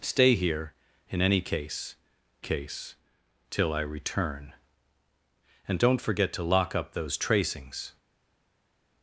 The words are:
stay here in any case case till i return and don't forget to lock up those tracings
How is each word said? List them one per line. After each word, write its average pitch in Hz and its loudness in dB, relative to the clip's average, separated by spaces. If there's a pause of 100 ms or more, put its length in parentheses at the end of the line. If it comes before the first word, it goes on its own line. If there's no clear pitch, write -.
stay 131 6
here 80 -2 (360)
in 90 0
any 95 4
case - -6 (460)
case - -6 (580)
till 82 0
i 76 -2
return 76 -4 (1120)
and 95 0
don't 123 4
forget 98 0
to 90 -6
lock 90 2
up - -4
those 78 -4
tracings - -2 (1120)